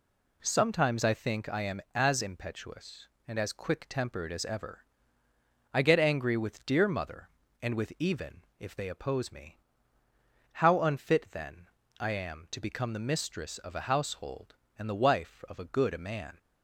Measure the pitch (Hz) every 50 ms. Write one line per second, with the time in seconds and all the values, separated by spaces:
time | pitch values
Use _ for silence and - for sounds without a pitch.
0 | _ _ _ _ _ _ _ _ - - - - - 233 208 175 151 127 117 117
1 | - 110 110 - - 120 110 107 - - - 107 104 98 95 98 - _ _ 117
2 | 131 139 139 123 107 95 92 - - 90 - - - - - - - - - -
3 | - _ _ _ _ - 113 110 107 104 - - - - 160 - - _ - 131
4 | 127 120 - 95 82 80 85 85 - - 110 107 - - - - _ _ _ _
5 | _ _ _ _ _ _ _ _ _ _ _ _ _ _ - 131 139 151 165 175
6 | 156 151 147 139 123 120 117 113 110 104 - - _ - 131 156 202 208 160 101
7 | 73 - 76 78 - _ _ _ _ _ _ _ - 120 120 110 107 - - _
8 | 151 185 185 120 - 69 73 85 _ _ _ _ 107 98 - - 98 92 87 _
9 | - 139 139 131 120 - 78 69 71 78 - _ _ _ _ _ _ _ _ _
10 | _ _ _ _ _ _ _ _ _ _ _ - 165 165 180 175 160 156 143 135
11 | - - 160 156 - - - 82 76 69 78 82 87 _ _ _ _ _ _ -
12 | - 110 107 98 92 85 80 80 85 _ - - - 104 - - 127 117 113 107
13 | 110 123 151 160 - - - - 78 - - - - 87 87 82 - - 131 147
14 | 143 - - - 85 69 65 - - _ - _ _ _ _ - 104 107 104 101
15 | 120 139 135 92 82 - - - - - 101 - 90 - - 135 135 104 85 82
16 | 85 98 113 107 85 69 78 - _ _ _ _